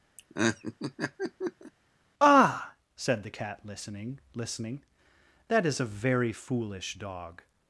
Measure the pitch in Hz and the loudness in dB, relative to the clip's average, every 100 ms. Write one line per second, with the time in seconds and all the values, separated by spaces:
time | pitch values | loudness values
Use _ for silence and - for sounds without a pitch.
0 | _ - _ - 113 - - - 143 - | _ -20 _ 2 2 2 -10 -8 -10 -6
1 | 151 - 392 _ 370 _ - _ _ _ | -8 -6 -10 _ -10 _ -20 _ _ _
2 | _ _ 285 277 190 - - _ _ - | _ _ 8 8 6 2 -10 _ _ -6
3 | - 113 104 - 107 101 104 - - 101 | 0 0 -2 -8 -8 -8 -12 -12 -10 -10
4 | 113 135 _ 117 113 - 113 139 _ _ | -10 -12 _ -10 -8 -6 -8 -10 _ _
5 | _ _ _ _ _ 226 170 127 120 104 | _ _ _ _ _ 2 2 0 -4 0
6 | 131 127 120 101 - 123 110 95 - 90 | 2 2 2 -2 -4 -4 -2 -8 -10 -10
7 | 101 90 85 87 _ _ | -10 -10 -12 -16 _ _